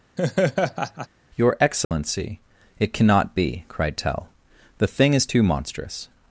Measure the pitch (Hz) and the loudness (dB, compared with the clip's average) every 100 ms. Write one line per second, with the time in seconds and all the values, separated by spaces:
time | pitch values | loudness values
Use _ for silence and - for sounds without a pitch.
0 | _ - 175 - 285 - 165 - 135 - | _ -6 -2 0 0 0 -2 -4 -10 -10
1 | - _ _ - 120 - 147 - - 78 | -16 _ _ 2 2 4 0 0 -4 -4
2 | 73 - - 104 _ _ _ _ 107 - | -4 -6 -8 -12 _ _ _ _ -4 2
3 | 110 101 - - 80 64 - - 78 71 | 4 4 2 -2 -2 -4 -12 -4 -4 -2
4 | - - - _ _ _ _ _ 104 - | -4 -6 -10 _ _ _ _ _ -4 2
5 | 139 139 - 123 101 71 69 - - - | 2 4 2 2 2 0 -4 -12 -12 -16
6 | - _ _ | -18 _ _